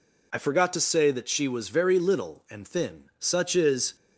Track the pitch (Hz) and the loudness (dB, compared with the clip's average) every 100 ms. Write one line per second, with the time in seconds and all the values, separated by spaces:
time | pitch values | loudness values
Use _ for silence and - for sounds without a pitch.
0 | _ _ _ 147 147 143 180 170 - 165 | _ _ _ -4 0 2 2 0 0 2
1 | 147 127 - - 139 120 98 139 185 185 | 2 2 -4 -4 -2 -4 -2 0 2 2
2 | 175 170 87 76 _ 107 98 - 131 80 | 2 0 -2 -12 _ -16 -8 -4 -4 -8
3 | - _ - 175 175 180 156 131 - - | -20 _ -2 -2 2 2 4 2 -4 -8
4 | _ | _